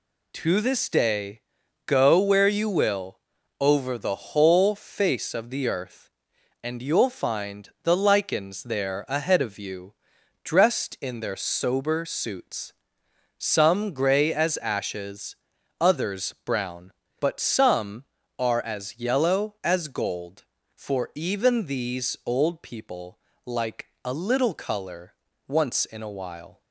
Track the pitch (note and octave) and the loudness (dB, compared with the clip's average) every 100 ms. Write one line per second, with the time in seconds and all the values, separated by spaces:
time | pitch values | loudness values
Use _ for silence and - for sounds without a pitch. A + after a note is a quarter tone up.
0 | _ _ _ - E3 G3 A3 C4 - D#3 | _ _ _ -4 0 2 2 -2 0 0
1 | A#2 G#2 G2+ A2 _ _ _ _ - C#3 | 2 0 -4 -12 _ _ _ _ 0 4
2 | C3+ F3 G3+ G3 G3+ G#3 G#3+ F3+ A#2 G2 | 6 6 6 4 4 2 0 2 2 0
3 | F#2 _ _ _ _ _ C#3+ D3 B2+ A#2+ | -6 _ _ _ _ _ 4 4 0 -4
4 | G#2 G2 - D3+ D#3 F3 G3 G3+ - - | -2 -4 -2 4 6 6 4 0 -12 -2
5 | G3 B2+ - A#2+ A#2 C3+ B2 F#2+ F2+ - | 0 0 -4 -8 -6 -4 -2 -2 -6 -16
6 | _ _ _ _ _ _ B2 B2 C3 E3+ | _ _ _ _ _ _ -10 -8 0 2
7 | B3+ - C3 G#2+ G2+ G2+ - _ - F3+ | 2 0 -2 -2 -6 -10 -16 _ 0 4
8 | G3+ G3+ G3 A2 G2 F#2+ B2 G#2+ G2 F#2+ | 4 4 2 -4 -4 -12 -4 -2 -2 -4
9 | G2 C#3 C#3+ F3+ A#2+ G2+ G2 F#2 F#2 _ | -4 -4 2 2 2 -4 -8 -8 -12 _
10 | _ _ _ _ - E3 A3+ - - - | _ _ _ _ 0 4 4 2 -8 -8
11 | C3+ A#2+ G#2+ G2 - - B2+ C3+ C#3 D#3+ | -8 -6 -6 -6 -6 -2 0 0 -2 -4
12 | E3 - A#2+ F#2+ _ - - _ _ _ | -4 -8 -6 -8 _ -12 -12 _ _ _
13 | _ _ _ _ - - D#3 F#3+ G#3+ C3 | _ _ _ _ -2 4 4 4 -2 0
14 | C3+ C#3 D3+ C#3+ D#3+ - A#2 G#2 - G#2+ | 2 4 2 0 -2 -2 -4 -4 -4 -8
15 | G2+ G2+ - - _ _ _ _ F3 D3+ | -8 -10 -14 -16 _ _ _ _ 2 2
16 | A2 F#2+ - - - A2+ F#2 F2 F#2 _ | -2 -4 -8 -8 -2 -2 -2 -8 -18 _
17 | _ _ C#3 - - - C4+ C#3+ G2+ G#2+ | _ _ -2 -2 -2 4 4 4 -2 -10
18 | _ _ _ - B2 A#2 A2+ G#2+ G2 - | _ _ _ -2 0 0 -2 -8 -10 -6
19 | A#2+ C3 E3 F#3+ G#3 _ D#3+ F3+ D3+ C3 | 0 2 2 0 -2 _ -2 0 -2 -2
20 | G#2+ F2+ F2 F2+ _ _ _ _ - C3+ | -2 -2 -8 -16 _ _ _ _ -2 -2
21 | B2 - E3+ G3 B3 A#3+ D#3 C3+ B2 B2 | -2 -4 -4 2 2 2 -2 -4 -2 -4
22 | - - - B2 D#3+ E3 - A2+ - F2+ | -6 -6 -4 0 0 -2 -12 -12 -10 -10
23 | F2+ - _ _ - A#2+ A2+ - - _ | -10 -16 _ _ -6 -4 -4 -6 -20 _
24 | - C#3 F#3+ C4 B3 D#3 - G#2 F#2+ F2 | -6 -4 -2 0 0 -2 -4 -4 -4 -12
25 | F2+ _ _ _ - D3 C#3+ - - A2 | -14 _ _ _ -2 0 0 -2 -6 -8
26 | A2 G2+ F#2 E2+ E2+ - _ | -8 -8 -8 -10 -14 -20 _